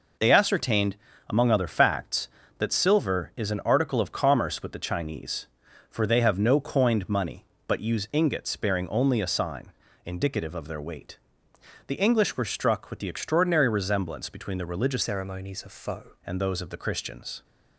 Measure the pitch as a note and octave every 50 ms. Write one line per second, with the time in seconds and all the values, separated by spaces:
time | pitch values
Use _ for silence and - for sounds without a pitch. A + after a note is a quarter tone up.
0 | _ _ _ _ A2 A#2 C#3 F#3+ G#3 - G3+ E3+ - - A2 G#2 G2+ G2+ F#2+ _
1 | _ - - - _ - - A2+ B2 A#2+ A2+ G2 F2+ E2 - - C#3 G#2+ D#2+ -
2 | - _ - - - - _ - - _ _ _ A2 G#2 - - - F3+ G#3 G3+
3 | C3 G2 F#2 F#2 E2 - _ - A2 G2 G#2+ G2+ - A#2 B2+ D3 D#3+ D3 C#3 A#2+
4 | G2+ - - - - C3+ C#3+ B2 F2+ D#2+ - - - G2 - F2 - - G#2 F2
5 | E2 D#2 D#2 B1+ - - - - - _ _ _ _ _ - - - _ - -
6 | A2 G2+ A#2 B2 A#2 A2 F#2 F#2+ G#2 A2+ C3+ D3+ - - - C#3+ B2+ A#2+ A2+ G#2+
7 | F#2 - G#2 G2 F#2 D#2+ B1+ - _ _ _ _ _ - G#2 - G2 A2+ A2+ G#2+
8 | G2+ - - D3+ E3 C#3+ G#2 - - - - - - G2+ F#2+ F2+ F#2 - F#2+ A2+
9 | C3+ C#3 C3 A2 F#2 - - - F#2+ E2 D2 B1+ - F#2+ _ _ _ _ _ _
10 | _ F2 F2+ F2+ A2+ C#3+ - G#2+ D#2+ D#2+ E2 F2 D2 D2+ D#2+ D2+ D2 D#2+ D#2+ C#2+
11 | - - - _ _ _ _ _ _ _ _ _ _ - - - _ - C#3 -
12 | G3 A3 A#3+ A3+ G3+ - - - A#2+ - - - - B2 A2 - - - A2 -
13 | G#2+ F#2 - - - - D#3 E3 F3+ F3+ F3 D#3+ C#3 A#2+ A2 G#2 F#2+ F#2 G#2 G2+
14 | F#2+ E2 D#2 C2 - - - F2+ - - F#2+ F#2 F2+ E2+ F2 F2+ A2+ C#3 C#3 A#2+
15 | - - G#2 F#2+ F#2+ F#2+ F#2+ F#2+ F#2+ G2 F#2+ - - G2 - - - - F#2+ G2+
16 | - - - _ _ F#2+ F#2 F#2 G2 F#2+ F#2 F2 F2+ F2 - - - A2 G2 -
17 | - - A#1 B1 - - - - _ _ _ _ _ _ _